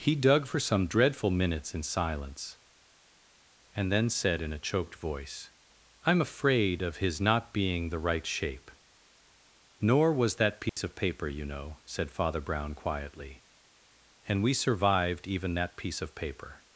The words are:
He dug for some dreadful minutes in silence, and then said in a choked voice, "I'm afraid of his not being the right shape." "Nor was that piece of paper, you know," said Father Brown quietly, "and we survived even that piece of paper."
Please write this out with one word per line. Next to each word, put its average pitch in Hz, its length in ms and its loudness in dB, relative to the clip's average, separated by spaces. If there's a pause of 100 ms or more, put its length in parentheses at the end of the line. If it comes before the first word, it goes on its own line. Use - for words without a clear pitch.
He 151 140 4
dug 139 320 4
for 151 120 -2
some 95 280 2
dreadful 120 420 4
minutes 90 460 0
in 80 80 -4
silence, 73 720 -4 (1160)
and 98 160 0
then 110 180 2
said 85 320 0
in 78 100 -4
a 78 60 -4
choked - 380 -4
voice, 71 560 -8 (560)
"I'm 175 140 4
afraid 110 600 2
of 87 160 -2
his 87 240 0
not 110 320 2
being 90 360 0
the 82 100 -4
right 82 260 0
shape." - 460 -6 (1080)
"Nor 139 340 4
was 120 240 2
that 107 220 2
piece - 240 -4
of 82 120 -6
paper, 85 320 -2
you 73 180 -6
know," 71 400 -8
said 80 240 -4
Father 80 320 -2
Brown 76 320 -4
quietly, 73 680 -8 (840)
"and 98 140 0
we 127 140 2
survived 95 720 2
even 92 260 -2
that 87 240 -2
piece - 240 -6
of 78 140 -8
paper." - 480 -10 (120)